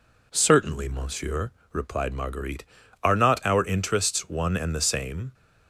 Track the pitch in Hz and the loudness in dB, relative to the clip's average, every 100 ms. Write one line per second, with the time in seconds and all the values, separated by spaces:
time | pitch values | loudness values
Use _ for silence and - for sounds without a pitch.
0 | _ _ _ - - 151 80 73 69 65 | _ _ _ -2 6 6 6 -6 -6 -6
1 | 65 - 78 76 117 _ _ - 69 71 | -6 -6 -6 -4 -6 _ _ -8 -4 -4
2 | 67 67 67 67 69 69 - - _ _ | -4 -4 -6 -6 -8 -10 -14 -20 _ _
3 | 98 101 120 131 101 101 98 95 95 104 | 2 4 4 4 4 2 4 -2 0 0
4 | - - - 80 85 90 82 78 - 71 | 0 -4 -6 -2 0 0 -2 0 0 -2
5 | 65 76 131 _ _ _ | -6 -8 -10 _ _ _